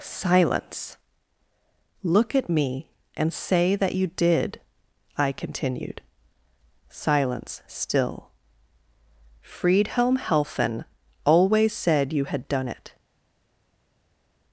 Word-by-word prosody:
Silence! 180 -1 0 1.1
"Look 200 +6 +3
at 270 -8 +1
me 145 -3 -1 0.3
and 155 +1 0
say 180 +2 +1
that 195 -2 0
you 185 0 0
did," 170 -1 +1 0.6
I 145 -1 +2
continued. 130 -1 -5 0.9
Silence 140 -4 -1
still. - - -2 1.1
"Friedhelm 210 +8 +2
Helfen 150 - -1 0.4
always 200 +8 +5
said 150 -7 +1
you 140 -2 0
had 140 -1 -5
done 130 -2 -1
it. 120 - -10
165 Hz, 85 wpm, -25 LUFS, 140-190 Hz, 1.1 s, always